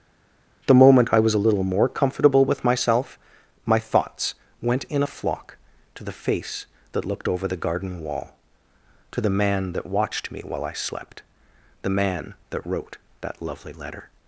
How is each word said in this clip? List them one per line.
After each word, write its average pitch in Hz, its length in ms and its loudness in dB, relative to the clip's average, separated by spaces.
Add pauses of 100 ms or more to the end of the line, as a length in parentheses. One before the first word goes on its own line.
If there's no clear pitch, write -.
(640)
The 135 100 6
moment 127 380 8
I 110 60 6
was 110 140 2
a 104 100 2
little 101 220 2
more 98 240 0
comfortable 135 560 4
with 139 180 -4
myself, 123 560 0 (460)
my 113 140 4
thoughts - 560 -2 (260)
went 123 240 -2
in 143 180 -2
a 143 60 0
flock - 500 -8 (380)
to - 80 -14
the 101 80 -6
face - 560 -6 (260)
that - 120 -4
looked - 240 -6
over 92 180 -2
the 90 100 -4
garden 90 440 -4
wall, 73 380 -10 (720)
to - 80 -4
the 107 100 0
man 98 420 0
that 87 140 -6
watched 101 460 -4
me 82 120 -10
while 78 200 -6
I 76 80 -6
slept, - 500 -12 (600)
the 101 80 -2
man 95 440 -2 (160)
that - 160 -8
wrote 87 320 -6 (220)
that - 200 -10
lovely 80 320 -10
letter. 76 380 -14 (160)